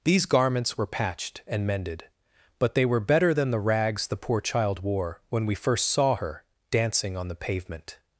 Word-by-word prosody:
These 175 +3 +5
garments 125 -6 +2
were - - 0
patched - - -5
and 105 -1 -3
mended, 95 -5 -4 0.6
but 120 -2 +2
they 130 -1 +5
were 120 -2 +2
better 160 - +5
than 145 -4 +1
the 115 - +1
rags 110 -1 +1
the - - -4
poor 110 +3 -1
child 105 -3 -1
wore 95 -3 -4
when 115 -2 -1
we 105 -1 0
first 120 +5 +1
saw 135 -2 +4
her, 105 - -7 0.3
dancing 110 -4 +1
on 90 -1 -6
the 85 - -8
pavement. 85 -4 -7
110 Hz, 190 wpm, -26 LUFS, 100-125 Hz, 0.6 s, These